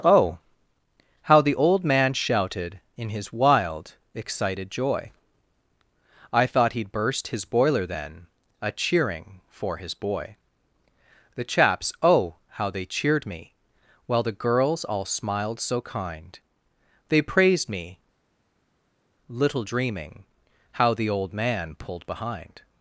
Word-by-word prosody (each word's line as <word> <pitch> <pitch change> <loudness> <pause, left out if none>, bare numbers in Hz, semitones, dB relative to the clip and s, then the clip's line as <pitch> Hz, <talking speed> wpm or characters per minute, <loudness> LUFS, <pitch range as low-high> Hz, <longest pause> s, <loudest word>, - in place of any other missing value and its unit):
Oh! - - +6 0.8
how 155 0 +9
the 145 -1 +2
old 175 +7 +3
man 135 -2 +4
shouted 95 -6 -1 0.2
in 115 -2 -7
his 105 -1 -7
wild, 115 - +2 0.2
excited 95 0 -4
joy! 130 +5 -3 1.2
I 120 +1 +5
thought 120 -3 +3
he'd 110 -5 -6
burst 110 +6 -1
his 115 -7 -5
boiler 120 -1 +2
then, 85 -1 -9 0.4
a - - -1
cheering 90 +3 -1
for - - -6
his - - -7
boy; - - -6 1.0
The - - -5
chaps, - - +3
oh! 85 -1 +4
how 100 -2 -5
they 95 -1 -7
cheered 150 +5 0
me, 85 0 -12 0.5
while 120 -1 +1
the 115 - -2
girls 125 +9 +1
all 100 -2 -4
smiled 105 +3 -3
so 120 +1 -1
kind, 85 -5 -9 0.7
They 155 -1 +5
praised 185 -1 +4
me, 90 -3 -8 1.3
little 135 +1 0
dreaming, 120 -2 -5 0.5
how 120 -1 +4
the 110 -1 -2
old 100 -1 -3
man 105 -8 -3
pulled 90 -3 -11
behind. - - -9
110 Hz, 125 wpm, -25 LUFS, 95-130 Hz, 1.3 s, how